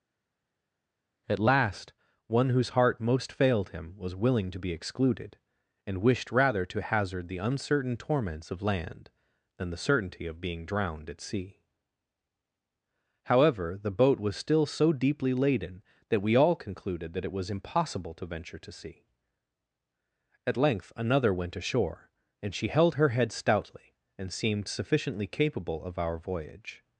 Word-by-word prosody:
At 105 -2 +1
last, 120 -1 +3 0.3
one 120 +3 +3
whose 125 -1 +2
heart 125 -1 +4
most 125 +3 0
failed 125 -8 +3
him 80 +2 -12
was 90 -2 -7
willing 110 -2 +1
to 95 - -9
be 90 -1 -4
excluded, 125 +9 -2 0.5
and 95 -1 -5
wished 125 0 +3
rather 125 -6 +4
to 105 +2 -5
hazard 95 -5 -2
the 95 0 -7
uncertain 125 +3 -1
torments 95 - -4
of 95 - -7
land, 100 -5 -4 0.5
than 90 -2 -5
the 85 - -7
certainty 95 -9 0
of 80 +1 -9
being 85 -3 -6
drowned 90 -6 -3
at - - -13
sea. 95 -1 -8 1.7
However 120 - +4
the 105 0 -4
boat 130 +4 +5
was 105 -1 -2
still 155 0 +2
so 155 +3 +3
deeply 130 -2 +1
laden, 125 -8 0 0.3
that 110 -4 +2
we 110 +3 +2
all 155 +6 +7
concluded 90 - -8
that 95 - -4
it - - -5
was 95 0 -5
impossible 100 - -3
to 95 - -10
venture 85 0 -10
to - - -16
sea. - - -15 1.4
At 125 -2 -1
length 120 -11 +2
another 115 -2 +3
went 90 -1 -5
ashore, - - -2 0.3
and 105 -2 -6
she 110 - -2
held 160 +4 +5
her 155 +2 +5
head 120 -2 +1
stoutly, - - -1 0.2
and 95 -2 -8
seemed 105 -4 -1
sufficiently 140 -9 -1
capable 95 - -2
of 90 -1 -9
our 85 -1 -2
voyage. 80 -3 -9
105 Hz, 155 wpm, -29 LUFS, 90-130 Hz, 1.7 s, all